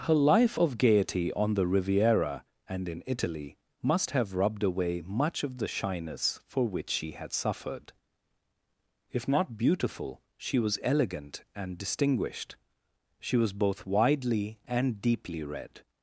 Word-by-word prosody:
Her 160 - +5
life 215 +12 +5
of 150 -9 +2
gaiety 100 -7 +3
on 105 +1 +1
the 95 -3 +2
Riviera 100 +4 +2 0.2
and 95 -1 -4
in 85 -1 -7
Italy 80 - -4 0.3
must 155 +8 +2
have 120 -9 0
rubbed 100 +3 0
away 90 -3 0
much 135 - -1
of 130 -3 -4
the 120 - -2
shyness 85 -5 -2
for 125 -3 0
which 95 - -5
she 80 - -1
had - - -11
suffered. - - -3 1.2
If 125 0 -3
not 140 -4 +1
beautiful, 120 - 0 0.2
she - - -2
was 110 -4 +1
elegant 90 - -1
and 90 -3 -7
distinguished. 130 +7 -1 0.6
She - - -3
was 115 -4 +3
both 100 0 -1
widely 110 0 +1
and 125 -3 -1
deeply 100 -9 -1
read. 75 0 -9
105 Hz, 140 wpm, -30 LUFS, 95-125 Hz, 1.2 s, Her